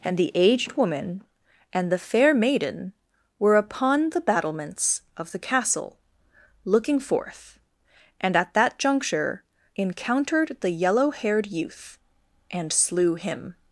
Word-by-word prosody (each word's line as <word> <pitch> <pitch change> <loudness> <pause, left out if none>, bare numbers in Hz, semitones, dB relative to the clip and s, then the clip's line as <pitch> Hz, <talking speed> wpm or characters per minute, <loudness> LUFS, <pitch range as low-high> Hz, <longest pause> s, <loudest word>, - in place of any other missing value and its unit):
And 180 0 -3
the 180 - +1
aged 230 +7 +3
woman 195 - -2 0.5
and 180 -1 -2
the 180 - +3
fair 245 +11 +4
maiden 235 -6 -1 0.5
were 210 +1 +5
upon 265 +8 +2
the 345 +2 -3
battlements 155 - 0 0.2
of 165 +1 -10
the 195 - -8
Castle, 255 +6 -1 0.7
looking 230 +8 +2
forth. 470 - -6 0.6
And 185 -1 -1
at 175 +1 +2
that 220 +3 +3
juncture, 275 +1 -1 0.3
Encountered 275 - -1
the 185 - -1
yellow 185 - +2
haired 215 -7 -1
youth, 170 -6 -9 0.5
and 175 -4 -5
slew 175 -1 +3
him. 180 +1 -8
210 Hz, 125 wpm, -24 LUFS, 180-265 Hz, 0.7 s, were